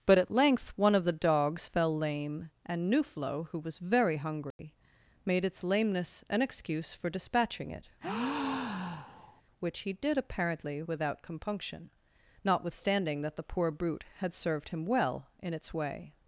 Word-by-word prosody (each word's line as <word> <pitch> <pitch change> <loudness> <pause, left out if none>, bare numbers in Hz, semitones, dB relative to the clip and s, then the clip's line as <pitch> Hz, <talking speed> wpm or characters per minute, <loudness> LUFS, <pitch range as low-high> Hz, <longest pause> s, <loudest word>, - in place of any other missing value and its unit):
But 195 -1 +10
at 185 - +4
length 260 +1 +5
one 205 +1 +7
of 190 -3 +4
the 175 - +4
dogs 155 -1 +3
fell 165 -3 +2
lame, 150 +1 -3
and 175 +2 -1
Nuflo, 165 - 0
who 170 - -4
was 160 +2 -6
very 180 -2 +4
hungry, 155 0 -7 0.5
made 185 -1 +3
its 190 0 -3
lameness 195 -2 +1
an 205 - +3
excuse 165 -11 -1
for 175 - -3
dispatching 220 +7 0
it, - - -12 1.7
which 170 -2 -3
he 195 -1 -3
did 285 +9 0
apparently 165 - -2
without 160 -3 -3
compunction, 185 +4 -6 0.5
notwithstanding 180 -3 +1
that 150 0 -4
the 160 - -6
poor 170 +1 0
brute 160 0 -3
had 185 -3 -3
served 155 -5 -1
him 165 -2 -4
well 240 - +1
in 175 -3 -4
its 160 - -6
way. 145 - -4
170 Hz, 150 wpm, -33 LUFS, 155-195 Hz, 1.7 s, But